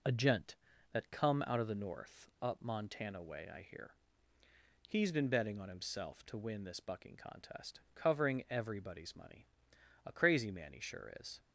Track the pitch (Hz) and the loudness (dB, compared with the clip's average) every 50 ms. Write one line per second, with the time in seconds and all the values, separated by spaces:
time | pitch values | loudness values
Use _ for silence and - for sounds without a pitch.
0 | _ - 123 113 127 139 120 101 - - - _ _ - - - - _ - 113 | _ 2 2 6 6 6 6 6 0 -8 -18 _ _ -20 -20 -20 -20 _ 0 0
1 | - _ - - 151 147 143 143 - - 120 120 113 107 104 101 101 95 82 62 | 0 _ 0 4 6 6 6 6 4 4 2 2 2 2 0 -2 -2 -4 -4 -6
2 | 53 - - - - - _ _ - 123 - _ - 120 113 107 107 101 - - | -10 -14 -14 -20 -20 -20 _ _ -2 -2 -2 _ -4 -2 -2 -2 -2 -6 -6 -6
3 | 110 104 98 90 85 80 76 76 85 92 - 90 92 - - - - - - _ | -6 -4 -4 -6 -8 -8 -8 -8 -8 -10 -10 -12 -14 -12 -12 -12 -12 -12 -16 _
4 | _ _ _ _ _ _ _ _ - _ - - - _ _ _ _ - - 214 | _ _ _ _ _ _ _ _ -20 _ -20 -20 -20 _ _ _ _ 0 2 4
5 | 208 190 160 151 139 127 127 120 110 107 104 104 95 95 92 90 - - - 104 | 4 6 4 4 4 6 4 4 4 2 -2 -4 -6 -8 -8 -6 -6 -4 -4 -4
6 | 92 78 69 - - - - 107 104 113 107 104 98 92 87 - _ - 92 - | -4 -4 -6 -12 -12 -8 -8 -6 -4 -4 -4 -4 -6 -6 -8 -6 _ -6 -6 -6
7 | - - - - - - - - - - - - - - - - - _ _ - | -8 -16 -16 -12 -12 -12 -12 -12 -14 -12 -12 -10 -10 -12 -14 -14 -20 _ _ 2
8 | - 160 156 143 151 139 131 127 - - 123 123 113 113 107 101 92 95 87 85 | 2 2 4 6 4 2 2 0 -2 -2 -2 -2 0 -2 -4 -6 -6 -8 -10 -8
9 | 82 - - - 85 82 82 - - _ _ _ _ _ - - - - - - | -10 -12 -12 -12 -16 -16 -18 -20 -20 _ _ _ _ _ -20 -20 -20 -20 -20 -14
10 | _ - - - - 170 165 139 113 107 95 87 78 73 67 62 - - - - | _ -14 0 4 6 6 6 6 2 0 -4 -6 -10 -12 -10 -10 -8 -8 -8 -8
11 | - 52 - - - - - - _ _ | -10 -10 -12 -12 -12 -12 -12 -14 _ _